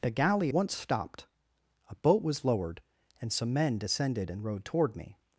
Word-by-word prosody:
The 125 - 0
galley 180 - +3
once 185 +4 +2
stopped, - - -4 0.6
a - - -15
boat 215 - +5
was 150 -3 -2
lowered, 95 -10 0 0.4
and 115 -3 -4
some 115 +1 0
men 140 -6 +1
descended 105 -2 -1
and 100 +4 -8
rowed 105 -2 -5
toward 160 0 0
me. - - -14
125 Hz, 180 wpm, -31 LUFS, 105-155 Hz, 0.6 s, boat